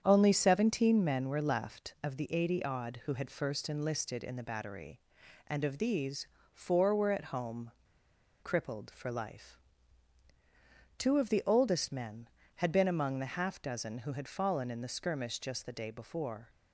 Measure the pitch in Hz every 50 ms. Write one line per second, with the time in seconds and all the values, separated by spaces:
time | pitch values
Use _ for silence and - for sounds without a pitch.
0 | _ 190 202 202 202 202 196 - - 190 185 185 214 220 - - 233 226 226 214
1 | 185 156 135 131 131 131 139 151 151 147 127 113 117 110 - - _ - - _
2 | - 151 131 135 156 - 143 170 170 170 180 180 - 139 131 127 120 117 123 123
3 | - - 139 117 139 - - - 147 139 143 - - - 151 147 147 156 156 -
4 | - - 127 120 - - 127 123 117 113 113 107 107 104 101 92 76 78 101 _
5 | _ _ _ _ - - - - _ - 151 147 143 143 135 143 220 247 226 160
6 | 135 135 143 - - _ _ _ _ _ _ - - - 175 175 185 202 208 208
7 | 208 202 202 - 151 - - 123 123 117 113 120 117 117 _ _ _ _ _ _
8 | _ _ _ _ _ _ _ _ _ - - 165 - - 117 107 - - - -
9 | - 127 120 120 110 - - - - - - _ _ _ _ _ _ _ _ _
10 | _ _ _ _ _ _ _ _ _ _ _ _ _ _ - - - _ _ _
11 | - 262 285 294 254 - 220 202 - - 214 240 269 220 180 156 - - 143 131
12 | 120 110 104 113 117 _ _ _ _ _ _ - 175 170 151 190 190 190 175 160
13 | 143 135 135 131 135 127 - 180 180 190 - - - 139 123 113 - 110 110 123
14 | 110 147 131 131 139 - - - 190 196 185 143 123 123 117 117 120 123 - -
15 | - 175 160 139 123 113 - - - 131 123 - - - 120 - 113 110 110 120
16 | 110 - - 165 156 120 110 104 117 - _ _ _ _